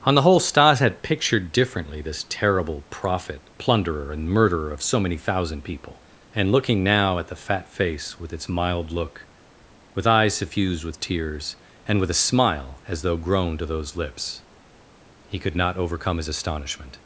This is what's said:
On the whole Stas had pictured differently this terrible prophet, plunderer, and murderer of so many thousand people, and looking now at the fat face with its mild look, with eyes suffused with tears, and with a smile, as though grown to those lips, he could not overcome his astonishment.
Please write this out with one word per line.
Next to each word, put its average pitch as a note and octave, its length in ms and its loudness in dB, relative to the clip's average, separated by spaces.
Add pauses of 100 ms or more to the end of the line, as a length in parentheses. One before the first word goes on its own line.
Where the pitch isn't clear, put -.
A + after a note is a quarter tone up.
On C3+ 120 4
the C#3 80 6
whole F3+ 160 8
Stas D3 400 6
had B2 240 2
pictured G#2+ 480 0
differently D#2 500 -2
this D2 260 -8
terrible E2+ 640 0
prophet, F2+ 680 -6
plunderer, E2 520 0
and D#2 160 -4
murderer F2 440 4
of D2 100 -10
so - 180 0
many F2+ 160 0
thousand D#2+ 480 -4
people, - 380 -12 (320)
and G2 180 2
looking A2+ 320 2
now G2 360 4
at E2+ 80 -6
the F2+ 80 -12
fat - 360 -4
face - 480 -4
with E2+ 140 -10
its D#2+ 160 -10
mild F2 420 -2
look, E2+ 360 -8 (680)
with G2 140 0
eyes A2 260 4
suffused F2+ 520 -2
with E2 140 -8
tears, D#2 560 -4 (320)
and G#2 120 2
with F#2 100 0
a - 120 0
smile, D#2 640 0
as E2+ 160 -6
though E2+ 140 0
grown F2 420 0
to E2+ 60 -4
those D#2 300 -6
lips, - 460 -8 (840)
he G2 100 -6
could F2 180 -4
not F2+ 220 2
overcome F2 400 -2
his D#2 100 -4
astonishment. D2+ 800 -8